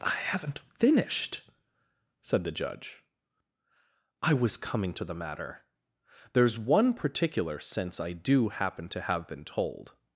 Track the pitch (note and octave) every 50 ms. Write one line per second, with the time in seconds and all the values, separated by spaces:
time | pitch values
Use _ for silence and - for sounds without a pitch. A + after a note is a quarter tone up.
0 | - - - - - - - F#3+ - D3 C#3+ - - _ _ _ - C4 D#4 A#3
1 | - - - - - - - - - _ _ _ _ _ _ _ _ _ _ _
2 | _ _ _ _ _ - - G2+ E2+ E2 D#2 - D#2 C2 - - - - - -
3 | _ _ _ _ _ _ _ _ _ _ _ _ _ _ _ _ _ _ _ _
4 | _ _ _ _ - E3 D#3 B2+ B2 A2 - - - - - A2+ G2 F2+ E2+ -
5 | F2+ E2+ E2+ E2+ E2+ D#2 D2+ D#2 D#2+ C2 - - _ _ _ _ _ _ _ _
6 | _ _ - - - - _ B2+ B2 A#2+ G#2 A2 G#2+ A#2 D3 G3 A#3+ B3+ A#3 -
7 | - C3+ - - E3+ D#3+ - A2+ F2 D#2+ D2+ D2+ - - - A2 F#2 F2+ - -
8 | E2+ F2 F2+ E2+ F2 C3 C#3 C3+ A#2 G#2 - - G2 F#2 - - E2 E2+ - F2+
9 | F2 - F2+ E2+ E2 - D#2 C#2 D2+ - - - G2 D#2 - - - - _ _
10 | _ _ _